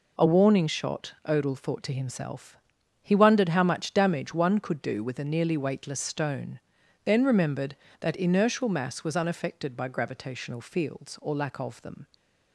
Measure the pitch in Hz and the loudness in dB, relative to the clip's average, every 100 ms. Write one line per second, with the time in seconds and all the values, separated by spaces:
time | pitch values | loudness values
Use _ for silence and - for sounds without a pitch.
0 | _ - 165 175 208 202 156 - 139 - | _ 2 6 8 6 6 2 -2 -6 -6
1 | - - - 151 143 131 - 127 - 131 | -10 -14 -2 0 0 -4 -6 -6 -6 -6
2 | 131 - - - - _ _ _ _ _ | -6 -8 -10 -10 -16 _ _ _ _ _
3 | - 202 214 214 175 175 180 160 - 202 | 0 6 8 8 4 4 2 0 0 2
4 | 196 151 131 165 170 208 - 160 - 104 | 2 0 -4 0 2 0 -2 -6 -4 -4
5 | 117 123 143 160 170 160 135 135 - 135 | -6 -6 -4 -2 0 -2 -2 -6 -8 -8
6 | - - 156 131 120 131 _ _ _ _ | -8 -4 -4 -4 -8 -14 _ _ _ _
7 | - 220 269 214 156 139 139 - - _ | 2 2 4 4 4 0 -6 -8 -20 _
8 | 160 - 180 185 233 - 247 170 131 - | -4 0 2 4 2 0 -2 -2 -4 -6
9 | 165 170 165 165 170 _ 143 127 131 127 | -4 -2 -2 -4 -8 _ -10 -6 -6 -4
10 | 117 123 135 123 - 120 - 180 151 - | -6 -6 -12 -12 -10 -12 -6 -4 -4 -8
11 | 139 - - 147 143 - 123 117 - - | -16 -10 -6 -4 -4 -6 -10 -10 -16 -16
12 | 143 _ _ _ _ | -20 _ _ _ _